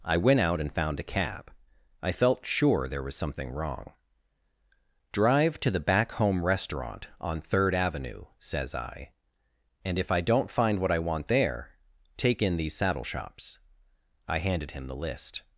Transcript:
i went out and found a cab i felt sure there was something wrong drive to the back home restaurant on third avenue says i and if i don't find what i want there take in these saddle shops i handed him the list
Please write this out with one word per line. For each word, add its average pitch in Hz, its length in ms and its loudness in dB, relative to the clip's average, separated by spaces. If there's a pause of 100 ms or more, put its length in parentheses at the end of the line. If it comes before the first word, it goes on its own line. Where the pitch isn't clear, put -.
i 85 140 0
went 123 220 6
out 85 200 2
and 76 140 -2
found 78 260 0
a - 40 -6
cab - 480 -4 (500)
i 90 100 -2
felt - 340 2
sure 98 420 2
there 67 160 -4
was 69 120 -6
something 69 360 -4
wrong 71 420 -6 (1160)
drive 139 480 2
to 123 120 0
the 92 80 0
back 98 340 2
home 95 300 2
restaurant 73 680 -4 (100)
on 80 220 -4
third 95 340 2
avenue 101 500 -2 (140)
says 67 340 -4
i - 380 -10 (720)
and 90 160 0
if - 120 0
i 87 100 4
don't 113 280 2
find 110 300 2
what 90 120 2
i 85 80 4
want 82 280 -2
there 85 500 0 (400)
take 123 240 2
in 92 160 2
these 78 180 -2
saddle 85 280 0
shops - 560 -8 (680)
i 80 120 -2
handed 82 320 -2
him 67 160 -8
the 65 80 -8
list - 480 -8 (160)